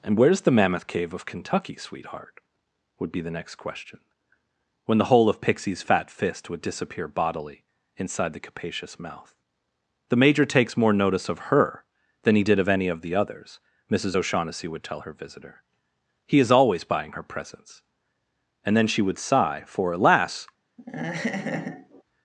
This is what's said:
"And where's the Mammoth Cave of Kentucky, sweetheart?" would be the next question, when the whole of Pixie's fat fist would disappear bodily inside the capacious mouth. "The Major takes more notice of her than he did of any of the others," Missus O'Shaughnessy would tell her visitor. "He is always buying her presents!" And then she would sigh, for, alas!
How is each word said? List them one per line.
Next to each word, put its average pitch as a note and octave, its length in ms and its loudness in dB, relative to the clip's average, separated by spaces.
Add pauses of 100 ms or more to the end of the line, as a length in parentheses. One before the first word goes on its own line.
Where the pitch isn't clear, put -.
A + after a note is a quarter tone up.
"And G#2+ 140 0
where's D#3 240 6
the - 100 2
Mammoth F#2+ 360 4
Cave F2 260 -4
of - 140 -12
Kentucky, - 480 -6
sweetheart?" - 640 -16 (580)
would F2 140 -6
be F2+ 100 -4
the E2 100 -8
next E2 240 -10
question, - 440 -14 (840)
when A2+ 120 4
the G2+ 80 4
whole A#2 240 6
of - 120 -2
Pixie's G2+ 420 -2
fat E2+ 260 2
fist - 400 -6
would E2+ 120 -8
disappear - 460 -8
bodily D#2 580 -6 (320)
inside F2+ 360 -4
the D#2+ 60 -12
capacious - 580 -12
mouth. D#2+ 380 -16 (760)
"The B2 60 2
Major C#3+ 280 6
takes C3 340 2
more A2 160 4
notice G2 360 2
of - 220 -6
her C3+ 340 2 (380)
than A2 120 4
he G#2 80 4
did G2+ 140 4
of F#2 100 2
any F#2+ 200 2
of E2 140 -4
the E2+ 120 -8
others," - 460 -6 (300)
Missus F#2+ 280 0
O'Shaughnessy F2 540 -2
would D#2+ 140 -10
tell D2+ 180 -10
her D#2+ 120 -14
visitor. - 500 -18 (640)
"He D3 140 4
is A#2 120 4
always B2 340 4
buying D2+ 280 -4
her D2+ 100 -10
presents!" - 580 -16 (840)
And G#2 140 2
then A2 100 4
she G#2+ 140 -2
would F#2+ 160 -2
sigh, D#2+ 480 0
for, F2+ 280 -4
alas! G#2 540 0 (1800)